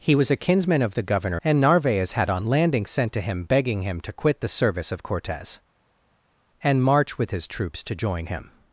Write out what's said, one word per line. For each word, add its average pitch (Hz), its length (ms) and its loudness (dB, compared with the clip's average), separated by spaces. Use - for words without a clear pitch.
He 151 120 4
was 139 160 4
a 143 40 6
kinsman 180 460 2
of 110 140 -2
the 120 80 -2
Governor 92 420 0
and 151 160 2
Narvaez 135 540 2
had, 104 160 0
on 92 160 -2
landing, 139 400 2
sent 120 280 -2
to 107 80 -2
him 90 240 -4
begging 127 360 0
him 92 220 -4
to - 100 -10
quit - 280 0
the - 60 -4
service 90 440 0
of 90 100 -6
Cortez, - 580 -6
and 135 220 2
march 139 340 2
with 113 140 -2
his 90 160 -4
troops - 380 -6
to 113 100 -6
join 87 320 -4
him. 82 240 -8